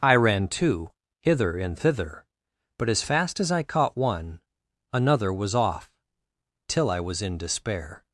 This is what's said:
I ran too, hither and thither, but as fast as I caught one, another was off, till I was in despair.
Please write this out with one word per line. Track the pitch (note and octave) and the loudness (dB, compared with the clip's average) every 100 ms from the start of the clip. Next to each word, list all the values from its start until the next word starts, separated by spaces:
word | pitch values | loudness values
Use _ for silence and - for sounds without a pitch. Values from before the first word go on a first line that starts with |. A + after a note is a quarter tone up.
I | C3+ | 6
ran | B2+ A2+ G2 F#2+ | 6 6 4 0
too, | - E3+ F2 D#2+ _ _ _ | 0 0 0 -6 _ _ _
hither | D#3+ D3+ F#2+ F2 | 0 2 0 0
and | F#2 E2+ | -4 0
thither, | D#3 B2+ D#2+ - _ _ _ _ _ - | 0 0 -6 -10 _ _ _ _ _ -4
but | A#2 | -2
as | G#2+ | 0
fast | - D3+ F3 - | 0 0 0 -2
as | F3 | -2
I | F3 | -2
caught | D3+ D#3+ C#3 - | 0 0 0 0
one, | B2+ F2 E2 E2 _ _ _ _ _ | -2 -2 -8 -14 _ _ _ _ _
another | B2+ C3 C#3+ G2 | 0 2 2 2
was | F#2+ G2+ | -2 0
off, | A#2+ G#2+ F2 - _ _ _ _ _ _ _ - | 2 0 -2 -12 _ _ _ _ _ _ _ -4
till | - C3+ | -2 0
I | F2+ | 0
was | F2 F2 | -4 -4
in | G2+ E2+ | -4 -6
despair. | E2+ - - F#2+ - - _ | -6 -6 -4 -6 -8 -18 _